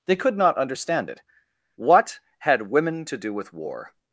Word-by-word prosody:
They 185 - +2
could 235 +3 -1
not 180 -5 +3
understand 135 0 -3
it - - -14 0.5
what - - +4 0.2
had 105 -2 +1
women 160 +4 0
to 155 - -7
do 105 -1 -8
with 100 -3 -10
war? 80 -1 -12
150 Hz, 175 wpm, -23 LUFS, 105-165 Hz, 0.5 s, what